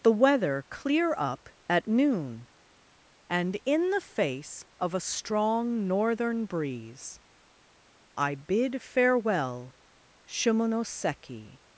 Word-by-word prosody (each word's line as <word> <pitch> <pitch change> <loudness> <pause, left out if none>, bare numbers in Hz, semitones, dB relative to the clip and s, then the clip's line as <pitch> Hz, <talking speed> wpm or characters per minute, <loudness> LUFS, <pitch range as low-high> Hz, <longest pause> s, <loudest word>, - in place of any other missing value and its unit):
The 225 - +9
weather 225 - +4
clear 315 +3 +1
up - - -4 0.2
at 175 +2 +3
noon, 200 - +1 0.8
and 175 +3 0
in 320 +7 +2
the 405 - +2
face 140 - -4 0.2
of 180 0 -2
a 185 - -1
strong 220 +2 0
northern 230 +4 0
breeze 135 - -7 1.0
I 145 0 0
bid 230 - -1
farewell 190 - +1 0.5
Shimonoseki. 225 - -2
215 Hz, 95 wpm, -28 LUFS, 145-240 Hz, 1.0 s, The